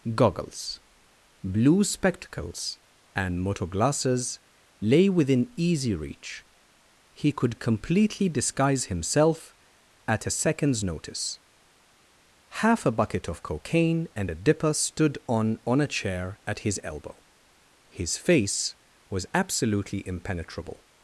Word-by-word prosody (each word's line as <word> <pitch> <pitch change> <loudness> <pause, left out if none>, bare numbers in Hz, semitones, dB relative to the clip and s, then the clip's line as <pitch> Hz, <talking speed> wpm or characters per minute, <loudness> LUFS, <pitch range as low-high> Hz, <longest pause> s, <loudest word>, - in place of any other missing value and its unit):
Goggles, - - 0 0.6
blue 120 - +5
spectacles 190 -2 -2 0.4
and 90 -3 -1
motor 100 +2 -3
glasses 125 +3 0 0.4
lay 145 - +6
within 135 -9 +3
easy 165 -10 +1
reach. 75 -6 -9 0.7
He 150 - +1
could 125 -5 -2
completely 175 - +2
disguise 135 -5 +1
himself 150 - +1 0.5
at - - 0
a - - -2
second's 150 -8 +1
notice. 85 -6 -5 1.2
Half 230 -2 +4
a 140 - +3
bucket 110 -1 -1
of - - -8
cocaine 165 - 0
and 100 -5 -4
a 85 - -5
dipper 155 - +2
stood 150 0 +2
on 110 -2 0
on 125 +4 +3
a 150 - +3
chair 95 -5 -4
at 105 0 -4
his 105 -4 -2
elbow. 75 -3 -12 0.7
His 85 -1 -3
face 110 - +3 0.3
was 95 -1 -4
absolutely 110 - 0
impenetrable. 90 -2 -9
125 Hz, 115 wpm, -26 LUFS, 100-155 Hz, 1.2 s, lay